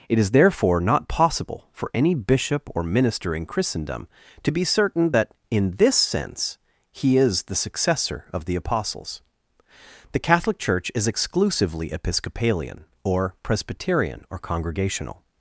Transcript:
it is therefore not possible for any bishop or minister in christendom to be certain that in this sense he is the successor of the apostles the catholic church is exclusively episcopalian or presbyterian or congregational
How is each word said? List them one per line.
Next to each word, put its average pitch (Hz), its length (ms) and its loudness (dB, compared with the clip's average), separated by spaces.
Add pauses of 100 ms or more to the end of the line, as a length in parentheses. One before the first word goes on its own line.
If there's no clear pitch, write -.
it 113 100 4
is 101 120 2
therefore 113 500 4
not 107 260 0
possible - 640 -2
for - 200 -6
any 151 220 2
bishop 135 600 0
or 85 80 -2
minister 95 500 0
in 80 120 -4
christendom 76 640 -4 (360)
to - 80 2
be 170 120 -2
certain 170 500 2
that 117 220 2 (180)
in 98 260 2
this 254 180 6
sense - 640 -2 (340)
he 131 260 2
is 123 260 4
the 98 120 -8
successor - 800 -2
of 85 120 -4
the 87 100 -2
apostles - 680 -6 (920)
the 127 60 0
catholic 170 380 0
church - 380 -2
is 107 120 0
exclusively 107 840 0
episcopalian 82 920 -4 (180)
or 92 400 0
presbyterian 107 880 -2
or 92 80 -8
congregational 85 840 -4 (200)